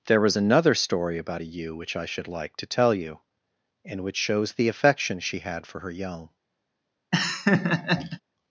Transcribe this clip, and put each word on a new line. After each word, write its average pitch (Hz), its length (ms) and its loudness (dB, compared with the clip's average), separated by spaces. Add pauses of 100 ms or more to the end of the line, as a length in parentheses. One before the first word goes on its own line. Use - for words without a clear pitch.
There 110 140 6
was 107 160 4
another 120 380 6
story 85 440 0
about 85 240 -8
a 85 40 -8
ewe 82 320 -10
which 85 200 -10
I 85 100 -4
should 85 220 -10
like 82 300 -8
to - 80 -10
tell 120 280 4
you, 80 260 -6 (640)
and 95 200 -8
which 98 120 -4
shows 104 360 0
the 117 160 0
affection 110 520 2
she 90 200 -6
had 82 260 -8
for - 140 -14
her 92 100 -8
young. 87 400 -10 (2250)